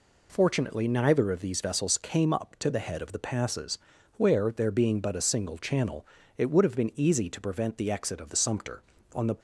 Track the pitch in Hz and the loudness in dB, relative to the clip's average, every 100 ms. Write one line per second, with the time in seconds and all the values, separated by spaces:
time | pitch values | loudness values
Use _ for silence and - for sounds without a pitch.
0 | _ _ _ - 185 - 123 110 117 123 | _ _ _ 2 4 4 -2 -2 0 2
1 | 127 151 101 90 98 92 95 90 95 - | 4 4 4 -2 -4 -4 -4 -4 -2 -2
2 | - 160 156 156 - - 151 123 - 85 | 0 0 2 0 -4 -4 -2 -2 -4 -8
3 | 80 107 - 123 123 - 71 - _ - | -2 -2 0 -2 -2 -4 -8 -10 _ -20
4 | _ - 208 123 107 113 110 101 117 107 | _ 0 2 4 2 0 0 4 2 2
5 | 101 90 - 113 90 80 - 139 113 76 | -2 -2 -2 -2 -4 -8 -2 0 0 -4
6 | - - - - 127 160 196 120 113 - | -14 -20 -20 -4 2 4 4 2 -2 2
7 | 147 147 90 - 101 90 113 - 104 101 | 2 2 0 -4 -6 -2 -4 -2 -2 -2
8 | - 90 78 - - 104 - - _ _ | -4 -8 -6 -2 -2 -2 -6 -16 _ _
9 | _ - 113 107 | _ -4 -2 -2